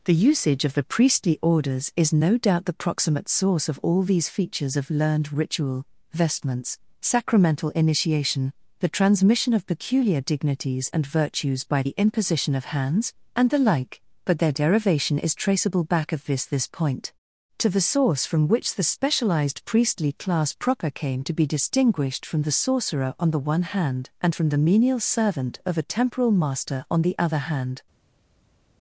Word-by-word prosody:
The 175 - +4
usage 160 - +3
of 140 - -2
the 145 - +1
priestly 205 - +3
orders 145 -5 0
is 165 -3 +3
no 160 +7 +4
doubt 195 -7 +1
the 175 - -2
proximate 160 -3 -2
source 185 -6 +2
of 150 - -4
all 175 +3 +2
these 180 -4 +1
features 155 -9 -3
of 140 -1 -3
learned 155 -1 0
ritual, 140 -3 -3 0.3
vestments, 150 -7 -2 0.2
sacramental 180 -11 +2
initiation, 150 -4 +1 0.3
the 180 - 0
transmission 205 +5 +4
of 205 -4 0
peculiar 195 - 0
dignities 135 -2 -2
and 155 -3 -1
virtues 140 -2 -1
by 140 -1 -1
the 135 +1 -4
imposition 200 - +1
of 130 -2 -4
hands, 150 - -1 0.2
and 250 0 +3
the 290 - +2
like; 185 - +1 0.2
but 180 -4 +1
their 160 -2 +2
derivation 155 -1 +2
is 160 0 0
traceable 195 -2 +1
back 165 0 -2
of 150 -2 -5
this 135 -2 -1
this 140 -3 -2
point, 150 -6 -4 0.5
to 225 - +2
the 200 -1 0
source 190 - +2
from 155 -2 +1
which 230 +8 0
the 190 - 0
specialized 170 - 0
priestly 220 -10 +1
class 160 -3 -1
proper 250 - -2
came 135 -2 -5
to 170 - -3
be 160 0 +1
distinguished 150 - 0
from 155 -2 -2
the 150 0 -3
sorcerer 150 - 0
on 170 -2 +1
the 155 - -1
one 155 +5 -1
hand 145 -9 -3
and 175 -1 +2
from 160 -1 -1
the 145 -1 0
menial 225 - +4
servant 200 - -1
of 180 - -2
a 160 - -1
temporal 245 - 0
master 140 -7 -1
on 165 0 +2
the 180 +3 -1
other 160 -3 -1
hand. 130 -3 -4
160 Hz, 170 wpm, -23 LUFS, 145-195 Hz, 0.5 s, The